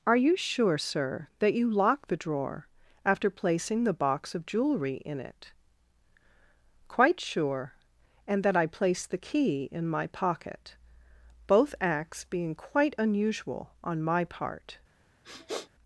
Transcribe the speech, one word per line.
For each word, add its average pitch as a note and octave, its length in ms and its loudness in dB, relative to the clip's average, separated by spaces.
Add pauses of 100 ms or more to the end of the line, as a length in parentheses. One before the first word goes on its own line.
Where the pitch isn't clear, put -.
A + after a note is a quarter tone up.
"Are A3+ 80 6
you C4+ 200 4
sure, G3 440 0
sir, - 480 -4 (120)
that G#3 140 4
you A#3+ 160 0
locked G#3+ 400 2
the F#3 80 0
drawer D3 520 -6 (360)
after G3 240 2
placing G3 560 0
the A3+ 80 2
box C#3+ 420 -2
of E3+ 120 -8
jewelry G#3 580 -2
in C#3+ 160 -6
it?"" - 320 -16 (1400)
Quite D4 300 4
sure, C3+ 560 -4 (520)
and G3 180 0
that G3 120 4
I E3 120 4
placed - 420 0
the F3+ 80 -4
key F3 560 0
in E3 160 -4
my D#3 200 -2
pocket, - 680 -6 (720)
both A#3 340 6
acts D#3+ 460 -4
being E3+ 280 -4
quite C#4+ 440 0
unusual G#3 720 -2 (120)
on E3 200 -4
my E3+ 240 0
part." - 520 -10 (1080)